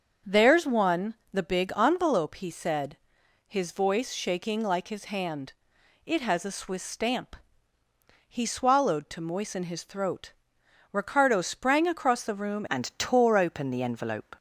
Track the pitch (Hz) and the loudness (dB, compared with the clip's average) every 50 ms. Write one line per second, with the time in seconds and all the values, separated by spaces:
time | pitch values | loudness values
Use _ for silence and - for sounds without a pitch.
0 | _ _ _ _ _ 202 185 208 220 254 311 339 339 294 240 220 202 185 175 175 | _ _ _ _ _ 2 4 6 8 8 6 6 4 0 2 2 4 4 2 0
1 | 196 220 220 _ _ _ - 190 180 - 190 180 185 185 - 190 220 277 349 359 | -2 -6 -8 _ _ _ -4 -4 -2 0 0 0 0 -2 0 2 4 4 4 4
2 | 370 320 254 185 151 - - - 196 170 - - - 180 156 147 139 143 - _ | 2 2 2 2 0 -2 -6 -10 -10 -10 -10 -6 -4 -2 -2 -2 -4 -6 -10 _
3 | _ _ _ _ _ _ _ _ _ _ - 202 180 165 - - 196 196 196 220 | _ _ _ _ _ _ _ _ _ _ -4 -4 -4 -4 -2 -2 0 2 2 0
4 | 262 - - - - 214 180 180 - 226 214 214 226 202 175 180 185 - 220 202 | -2 -4 -8 -6 -4 -2 -4 -2 -2 -4 -4 -2 0 0 -2 -2 -2 -6 -12 -12
5 | - - 214 196 185 170 156 143 135 - - _ _ _ _ _ _ _ _ _ | -10 -8 -6 -4 -4 -4 -6 -6 -10 -12 -14 _ _ _ _ _ _ _ _ _
6 | _ - 320 320 254 226 175 175 - 202 196 - - - 185 185 - - - _ | _ -4 -4 -2 0 0 0 0 -2 -8 -10 -10 -8 -8 -8 -8 -8 -12 -6 _
7 | 220 233 254 196 160 _ - - _ _ _ _ _ _ _ _ _ _ _ _ | -2 -2 -2 -4 -6 _ -20 -20 _ _ _ _ _ _ _ _ _ _ _ _
8 | _ _ _ _ _ _ - 240 233 214 - - - 254 262 285 277 220 156 151 | _ _ _ _ _ _ -6 -4 -4 -4 -4 0 4 4 4 6 4 2 0 -2
9 | 147 _ - 180 165 165 170 196 214 - - 190 180 170 175 160 - _ - 196 | -4 _ -10 -8 -6 -6 -4 -6 -6 -6 -6 -6 -6 -6 -8 -10 -10 _ -6 -4
10 | 196 185 151 - - - _ _ _ _ _ _ _ _ _ _ _ _ - 202 | -2 -2 -2 -6 -10 -20 _ _ _ _ _ _ _ _ _ _ _ _ -6 -6
11 | 196 - - 285 269 269 233 185 175 - - _ - 254 277 302 330 359 330 330 | -6 0 2 4 4 6 4 2 0 -2 -8 _ 2 2 4 4 4 2 -2 0
12 | - 269 240 240 - - 208 196 202 208 208 208 208 - - 247 240 - _ _ | 0 0 0 2 -2 -6 -6 -4 -4 -4 -4 -4 -4 -4 -4 -4 -4 -6 _ _
13 | - - 247 247 240 226 220 202 180 170 _ - 143 135 127 123 127 120 120 110 | -2 2 4 6 6 6 6 4 4 2 _ -4 -4 -2 -2 -2 -2 -2 -4 -4
14 | - 113 110 107 - _ - _ | -4 -4 -4 -6 -8 _ -20 _